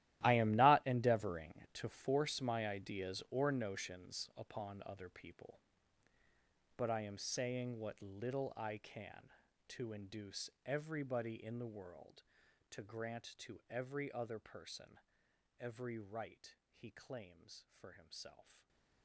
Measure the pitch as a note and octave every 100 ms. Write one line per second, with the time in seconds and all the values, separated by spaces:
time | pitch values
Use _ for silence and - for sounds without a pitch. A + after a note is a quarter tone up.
0 | _ _ A#2+ A#2+ A2 G#2+ C3+ D3 C3+ B2
1 | A#2+ A2+ G#2+ E2+ D#2 - D#2 - A#2 -
2 | - C#3 D3+ - B2+ A#2 G#2+ G2+ G2 G2+
3 | F#2 F#2+ - B2 C#3+ C3+ G#2+ G2 - F2+
4 | F2+ F#2 - - A2+ A2 G2+ G2+ - G2
5 | F2+ - E2+ - - - _ _ _ _
6 | _ _ _ _ _ _ _ - A#2 A2
7 | G#2 G2+ - - B2 B2 B2 A#2 G#2+ -
8 | G2+ G2 B2 C3+ C3+ - A2 G#2+ - A2+
9 | G2 - - - _ _ - - A#2+ G#2+
10 | G2 A2 G2+ - - _ - D3 D#3 D#3
11 | C3+ B2 A#2 A2+ A2 A#2+ A#2+ G#2+ F2+ D2+
12 | - - _ _ - _ _ - G2+ A2+
13 | A2+ A#2 - - - G2 _ A#2 B2+ C#3+
14 | C#3+ A#2+ A#2 A2 - G2 E2 - - -
15 | _ _ _ _ _ _ A#2+ A#2 B2 A2+
16 | G2 A2 F#2+ - - - _ - A#2 -
17 | - B2+ F2+ E2+ D#2+ - _ - G2 F2
18 | E2 - - - - - _ _ _ _